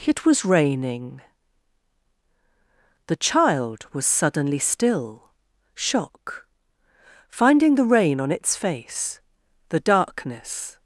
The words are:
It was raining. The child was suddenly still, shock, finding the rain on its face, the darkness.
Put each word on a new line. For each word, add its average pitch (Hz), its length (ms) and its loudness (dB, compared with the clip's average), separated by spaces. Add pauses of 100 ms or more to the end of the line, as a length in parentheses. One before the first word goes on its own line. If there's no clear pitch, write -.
It - 220 -2
was 311 180 4
raining. 131 760 0 (1800)
The 165 100 -2
child 143 800 0
was 139 140 -4
suddenly 143 500 0
still, 135 720 -4 (460)
shock, - 720 -6 (840)
finding 294 460 4
the 254 100 2
rain 202 340 2
on 135 120 -2
its - 240 -2
face, - 640 -8 (500)
the 165 100 -2
darkness. - 1040 -2